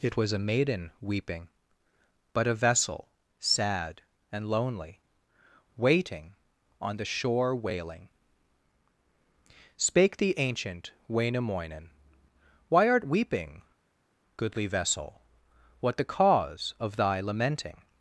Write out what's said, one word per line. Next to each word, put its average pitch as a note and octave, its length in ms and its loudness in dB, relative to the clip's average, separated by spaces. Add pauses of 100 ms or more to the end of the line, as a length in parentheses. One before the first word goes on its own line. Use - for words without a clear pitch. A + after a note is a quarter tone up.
It - 160 -2
was G#2+ 160 0
a G#2 60 0
maiden G#2+ 540 -2 (100)
weeping, F#2+ 480 -4 (800)
But A#2 160 2
a A#2+ 60 2
vessel, A#2 560 2 (280)
sad, G2 600 -2 (320)
and G#2+ 180 -6
lonely, G#2+ 500 -2 (760)
Waiting A2+ 600 2 (440)
on G#2 160 -4
the G#2 80 -6
shore B2+ 500 0
wailing. F2+ 540 -6 (1700)
Spake - 400 4
the F#3+ 240 0
ancient A2 520 -4 (180)
Wainamoinen: G#2+ 800 -2 (800)
"Why F#3+ 180 6
art A#3+ 180 2
weeping, A2 560 -2 (760)
goodly A2 280 -2
vessel, F#2 560 -4 (600)
What B2 160 0
the C#3 80 0
cause A#2 760 2
of G#2 160 -4
thy G2 240 2
lamenting? G#2+ 600 -2 (200)